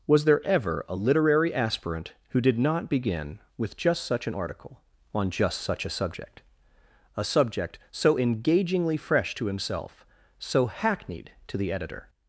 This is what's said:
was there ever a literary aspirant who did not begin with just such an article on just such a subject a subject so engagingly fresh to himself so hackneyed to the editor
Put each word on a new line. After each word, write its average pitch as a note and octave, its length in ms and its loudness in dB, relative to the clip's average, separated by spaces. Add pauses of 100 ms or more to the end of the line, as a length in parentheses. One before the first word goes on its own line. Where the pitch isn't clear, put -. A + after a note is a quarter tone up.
was D3 180 6
there D3+ 200 4
ever G2+ 420 0
a F2+ 80 -4
literary D3+ 580 4
aspirant E2+ 600 -4 (160)
who B2+ 120 2
did A#2 180 4
not D#3 300 0
begin F2 500 -2 (180)
with A2+ 200 -6
just E3+ 260 0
such - 240 -4
an A2+ 80 -4
article - 480 -8 (320)
on G2 160 0
just - 320 0
such - 240 -4
a F#2 40 -6
subject - 520 -8 (800)
a G#2+ 40 -2
subject A2 540 0 (140)
so D3+ 260 4
engagingly D#3+ 800 2
fresh - 400 -2
to A2+ 100 -4
himself - 600 -6 (320)
so B2+ 300 2
hackneyed - 640 -4 (160)
to - 100 -6
the F#2+ 140 0
editor F2 380 -8 (200)